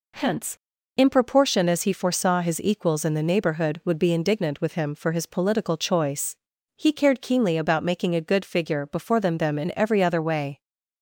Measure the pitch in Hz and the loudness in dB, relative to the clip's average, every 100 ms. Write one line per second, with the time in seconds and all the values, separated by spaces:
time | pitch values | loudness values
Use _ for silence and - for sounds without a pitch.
0 | _ - 254 156 - - _ _ _ - | _ -6 -4 -4 -8 -14 _ _ _ 2
1 | 262 262 240 269 277 208 175 175 208 185 | 4 4 4 2 4 2 2 2 0 0
2 | 180 170 190 180 170 160 196 214 170 156 | -2 0 0 0 -2 -2 -2 0 0 0
3 | 160 151 156 196 175 156 160 156 180 156 | 0 0 0 2 0 0 -2 -2 -4 0
4 | 175 165 165 220 160 143 165 - 147 147 | 2 2 0 0 -2 -2 -4 -2 -4 -4
5 | 165 165 - - 185 220 - 160 - 175 | -4 -4 -4 -2 0 -2 -2 -4 0 0
6 | 147 139 - - _ _ _ _ 311 302 | 0 -4 -8 -10 _ _ _ _ -2 4
7 | 285 262 - 254 208 160 156 160 175 175 | 2 2 0 2 2 0 0 0 0 -2
8 | 185 170 160 196 - 180 160 151 143 165 | 0 -2 0 -2 0 -4 -2 -4 -4 -8
9 | - 226 196 165 156 147 170 - 214 214 | -2 0 0 0 -2 -2 -4 -2 0 2
10 | 175 165 160 156 143 143 _ _ _ _ | 2 0 -2 -4 -6 -10 _ _ _ _